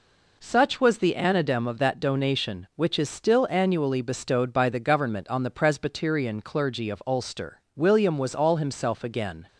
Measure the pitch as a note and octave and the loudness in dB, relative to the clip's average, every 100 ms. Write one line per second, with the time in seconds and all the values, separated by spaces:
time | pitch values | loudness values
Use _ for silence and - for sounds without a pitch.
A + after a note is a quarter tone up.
0 | _ _ _ _ - A#3 C#4 - B3 - | _ _ _ _ 0 4 4 4 2 4
1 | F3+ - F3+ F#3+ C#3+ A#2+ A#2+ A#2 C3+ - | 0 2 2 2 2 0 -2 0 0 0
2 | C#3 C3+ C#3 C3+ - F#2 F#2+ - E3+ - | 0 0 0 0 -2 -8 -12 -4 -2 0
3 | C#3+ - - A#3+ C4 F3+ F#3+ F3 C#3 C3 | -4 -2 2 2 2 0 2 2 0 -2
4 | B2 B2 - B2+ B2+ B2+ B2+ A#2+ A#2 D3+ | -4 -8 -2 0 2 2 0 0 0 2
5 | C3+ G#2 - B2+ B2 - D#3 D3 D3 - | 2 -4 -4 -4 -4 0 0 0 -6 -4
6 | D#3+ D#3 B2 G#2+ - D#3 C#3 A#2 A2 G2+ | -2 -2 -2 -4 -4 -2 -2 -4 -6 -6
7 | - C3 - - E2 - _ - F3 A3 | -4 -4 -4 -10 -12 -14 _ 0 2 4
8 | G3+ D3 C3 C#3+ D#3 E3 D3 - B2+ A2 | 2 0 -4 0 2 2 -2 -2 -4 -4
9 | B2 A#2 G2+ D#2+ E2+ | -6 -6 -6 -8 -16